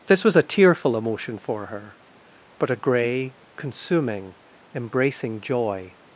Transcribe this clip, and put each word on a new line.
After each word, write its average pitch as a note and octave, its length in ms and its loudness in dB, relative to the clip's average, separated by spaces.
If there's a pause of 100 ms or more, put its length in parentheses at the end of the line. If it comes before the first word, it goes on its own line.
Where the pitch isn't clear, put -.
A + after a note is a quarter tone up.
This F#3+ 160 2
was G3+ 120 4
a E3 60 10
tearful E3 560 4
emotion A2 400 -4
for G#2 300 -6
her, G#2 280 -14 (640)
but C3+ 120 0
a B2 40 2
grey, B2 580 0 (220)
consuming, A2+ 800 -2 (420)
embracing B2+ 680 -2
joy. G2+ 520 -4 (220)